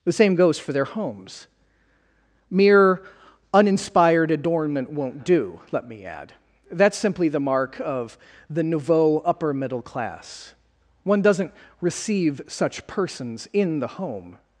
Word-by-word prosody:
The 175 - +1
same 200 0 +4
goes 175 -4 +4
for 150 - -8
their 135 -1 0
homes. 110 - -10 1.0
Mere 195 -1 +6 0.5
uninspired 175 -5 +4
adornment 155 -4 -1
won't 145 -2 -7
do, 180 -1 +1
let - - -4
me 110 -5 -17
add. - - -14 0.4
That's 200 +3 +4
simply 185 -5 0
the 155 0 -2
mark 135 -1 -2
of 120 -4 -6 0.3
the 165 +2 -2
nouveau 160 0 +2
upper 165 -3 -1
middle 130 -2 -5
class. - - -10 0.5
One 200 +1 +2
doesn't 195 -4 +2 0.3
receive 175 -3 -2
such - - -4
persons 125 - -6
in 185 -7 0
the - - -4
home." 95 - -11
165 Hz, 130 wpm, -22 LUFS, 135-190 Hz, 1.0 s, Mere